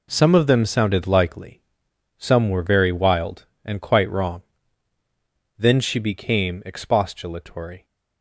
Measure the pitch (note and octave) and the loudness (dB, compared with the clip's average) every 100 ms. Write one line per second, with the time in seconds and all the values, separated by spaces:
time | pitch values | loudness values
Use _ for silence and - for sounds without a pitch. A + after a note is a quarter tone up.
0 | _ - D#3 F3+ C#3+ B2 A2 - G#2+ F#2+ | _ 2 4 4 4 2 2 0 2 0
1 | F#2+ F#2+ F2 - F#2 - _ _ _ _ | 2 2 2 -4 -20 -20 _ _ _ _
2 | _ _ - B2+ A2 F#2 E2+ G2 F#2 F2 | _ _ 0 2 2 -2 2 2 2 2
3 | F#2+ F2 E2+ F2 _ _ - G2+ - A2 | 0 0 -4 -12 _ _ -12 -10 0 0
4 | F#2+ F#2+ F2+ F2 _ _ _ _ _ _ | 0 -4 -6 -8 _ _ _ _ _ _
5 | _ _ _ _ _ - A2+ C3 - B2+ | _ _ _ _ _ 0 2 2 0 -4
6 | G#2+ G2+ - A2 F#2 F2+ F#2+ - - A2+ | -4 -6 -4 -2 -2 -6 -12 -16 -2 -2
7 | G2 - F2 E2+ - - E2+ F#2 _ _ | -2 -8 -12 -12 -12 -14 -14 -16 _ _
8 | _ _ | _ _